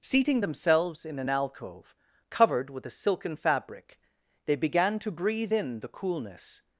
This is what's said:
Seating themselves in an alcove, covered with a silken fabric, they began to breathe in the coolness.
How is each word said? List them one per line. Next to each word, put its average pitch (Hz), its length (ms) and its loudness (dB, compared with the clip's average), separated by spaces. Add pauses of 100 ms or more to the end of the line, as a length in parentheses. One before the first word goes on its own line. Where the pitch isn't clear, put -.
Seating 262 400 2
themselves 165 640 2
in 147 160 -6
an 131 100 -2
alcove, 135 680 -6 (340)
covered 139 400 4
with 135 160 -10
a - 40 -6
silken 175 460 -2
fabric, - 600 -2 (480)
they 147 80 4
began 170 460 2
to 226 100 -4
breathe 208 440 -2
in 139 280 -2
the 123 80 -8
coolness. 147 760 -6 (180)